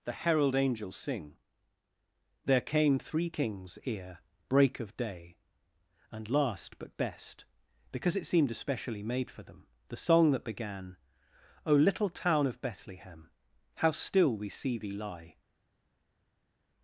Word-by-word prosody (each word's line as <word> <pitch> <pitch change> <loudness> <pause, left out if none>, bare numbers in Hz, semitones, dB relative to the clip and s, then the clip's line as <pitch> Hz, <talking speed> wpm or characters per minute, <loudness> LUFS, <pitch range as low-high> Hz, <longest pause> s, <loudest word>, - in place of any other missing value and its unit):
the - - -4
herald 150 -5 +2
angels 120 -8 0
sing," 75 -1 -6 1.1
"There 130 -2 +4
came 150 -1 +3
three 160 +5 -2
kings 105 - -4
ere 95 -8 -6 0.3
break 135 0 +5
of 110 -2 -8
day," 90 -8 -7 0.7
and 110 0 -10
last, 130 - 0
but - - -13
best, - - -6 0.5
because 180 +1 0
it 195 - -1
seemed 155 -7 +4
especially 115 -3 -4
made 125 +3 -2
for - - -13
them, - - -20 0.2
the - - -7
song 165 -2 +6
that 130 - -2
began: 100 -5 -7 0.7
"O 150 - +5
little 195 +8 +4
town 165 -4 +2
of 130 - -4
Bethlehem, 90 -6 -10 0.5
How 160 0 +3
still 155 - +3
we 105 -1 -6
see 120 +4 -3
thee 105 -2 -7
lie! 90 -6 -8
120 Hz, 135 wpm, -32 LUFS, 100-150 Hz, 1.1 s, song